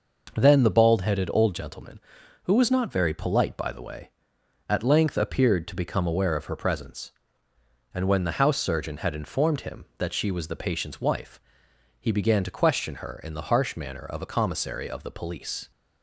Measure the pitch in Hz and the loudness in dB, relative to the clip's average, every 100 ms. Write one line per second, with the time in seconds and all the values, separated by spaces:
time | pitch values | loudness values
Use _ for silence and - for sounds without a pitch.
0 | _ _ - - 135 143 120 95 113 113 | _ _ -8 4 6 8 6 6 6 6
1 | 92 98 92 - 110 92 76 76 - - | 2 0 0 2 2 0 -8 -10 -14 -18
2 | _ - - _ - 214 254 262 220 98 | _ -20 -20 _ 0 2 4 2 0 0
3 | 85 78 92 104 78 - - 58 52 - | 0 0 0 2 0 -2 -6 -6 -12 -12
4 | - _ _ _ _ _ - 104 120 151 | -14 _ _ _ _ _ -2 0 4 4
5 | 160 - - - 127 92 80 - 85 98 | 4 0 -2 2 4 2 -2 -6 -2 0
6 | 87 82 95 76 - - 95 78 67 - | 0 0 0 0 -4 -4 -2 -2 -6 -14
7 | - _ _ _ _ _ _ _ _ 92 | -16 _ _ _ _ _ _ _ _ -2
8 | 95 95 87 - 139 - - 82 78 71 | 2 2 2 2 2 2 -2 -2 -4 -4
9 | 90 76 76 - 160 147 - - - _ | -4 -4 -6 0 0 0 -6 -12 -16 _
10 | 85 - 104 90 80 82 - 85 76 - | -4 -2 -2 -2 -4 -6 -4 -4 -8 -4
11 | 131 - - - _ _ _ _ _ _ | -2 -2 -6 -20 _ _ _ _ _ _
12 | 117 101 101 104 92 - 165 - - 69 | -2 0 2 2 0 2 2 2 -6 -8
13 | 62 58 80 78 - 120 131 - 69 67 | -10 -10 -8 -8 0 2 2 -6 -8 -8
14 | - 80 92 - 107 80 - 58 69 - | -8 -8 -4 -2 0 -2 -4 -6 -8 -8
15 | - - 85 85 - - - _ _ _ | -10 -8 -8 -8 -8 -10 -12 _ _ _